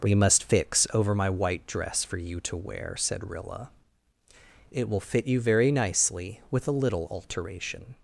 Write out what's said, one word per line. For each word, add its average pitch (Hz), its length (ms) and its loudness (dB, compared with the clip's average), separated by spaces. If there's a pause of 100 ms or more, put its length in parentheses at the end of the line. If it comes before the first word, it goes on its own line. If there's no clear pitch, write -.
"We 101 140 4
must 101 280 6
fix - 520 2
over 104 180 2
my 98 160 0
white 90 380 -2
dress - 360 -4
for - 140 -6
you 87 240 -8
to - 160 -6
wear," 85 380 -8
said - 320 -4
Rilla. 87 420 -10 (1000)
"It 120 180 -2
will 104 140 0
fit - 240 0
you 127 160 2
very 117 300 6
nicely 101 680 0 (100)
with 127 180 0
a 143 100 0
little 104 320 0
alteration." 92 920 -8